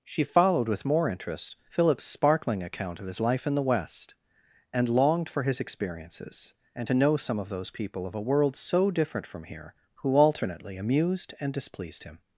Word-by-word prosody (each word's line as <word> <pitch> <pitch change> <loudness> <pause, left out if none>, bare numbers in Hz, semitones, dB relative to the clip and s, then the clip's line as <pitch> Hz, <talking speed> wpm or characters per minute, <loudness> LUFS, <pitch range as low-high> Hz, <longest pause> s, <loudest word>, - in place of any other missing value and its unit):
She 155 - -2
followed 175 -6 +4
with 110 +1 -3
more 155 +4 +2
interest 90 - -5
Philip's 165 -6 +2
sparkling 145 - +3
account 85 0 -7
of 95 - -10
his 95 - -5
life 125 +5 0
in 145 - +1
the 145 - +1
west, 125 - -1 0.6
and 125 -1 +1
longed 150 +7 +3
for 140 - -3
his 135 -1 0
experiences, 85 -9 -3 0.2
and 120 -2 -6
to 130 - -1
know 145 +4 +4
some 120 -6 0
of 100 -1 -7
those 95 -2 -5
people 95 -4 -7
of 95 - -12
a 105 - -4
world 140 +3 +2
so 185 +6 +3
different 160 -4 -2
from 80 - -13
here, - - -14 0.2
who 135 -1 -1
alternately 105 - +3
amused 155 - 0
and 140 -1 -4
displeased 95 - -3
him. - - -16
130 Hz, 190 wpm, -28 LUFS, 100-150 Hz, 0.6 s, followed